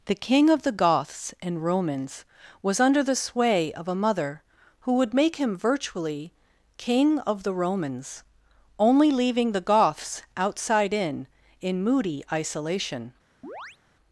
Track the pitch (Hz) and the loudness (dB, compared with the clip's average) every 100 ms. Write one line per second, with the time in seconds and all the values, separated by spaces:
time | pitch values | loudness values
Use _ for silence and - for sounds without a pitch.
0 | - 196 - 269 311 311 277 202 175 151 | -4 -6 2 6 6 4 0 2 4 4
1 | 147 - - - 180 170 165 185 170 139 | 0 -12 -14 -10 -6 -4 0 0 0 -2
2 | 135 - - _ - - 190 196 262 285 | -6 -12 -20 _ -20 -6 -4 2 4 4
3 | 269 254 - 247 240 196 160 - 170 185 | 2 -2 -2 0 2 2 0 -6 -6 0
4 | 214 185 143 147 _ _ _ _ - 247 | 0 0 -4 -8 _ _ _ _ -2 0
5 | 254 254 320 320 262 185 220 277 - 185 | 2 2 0 0 -2 0 -2 -2 -4 -6
6 | 160 147 156 _ _ _ _ - - 247 | -6 -6 -10 _ _ _ _ -12 -2 2
7 | 294 302 - 208 196 185 175 196 147 127 | 4 2 -2 -4 -4 -2 -2 -2 -4 -6
8 | 135 - _ _ _ _ _ - 214 277 | -12 -18 _ _ _ _ _ 2 4 6
9 | 302 262 247 233 233 196 180 214 175 151 | 4 4 2 0 0 -2 2 4 4 0
10 | - - - - 196 - - 214 202 214 | -12 -12 -12 -4 -4 -4 0 0 2 0
11 | 170 127 131 _ _ _ 185 185 202 269 | -2 -4 -10 _ _ _ -4 -2 0 0
12 | 196 143 - 160 156 165 156 190 - 135 | 0 -6 -6 -6 -4 -6 -4 -4 -6 -8
13 | 113 _ _ _ 320 587 - - _ _ | -12 _ _ _ -16 -16 -18 -20 _ _
14 | _ | _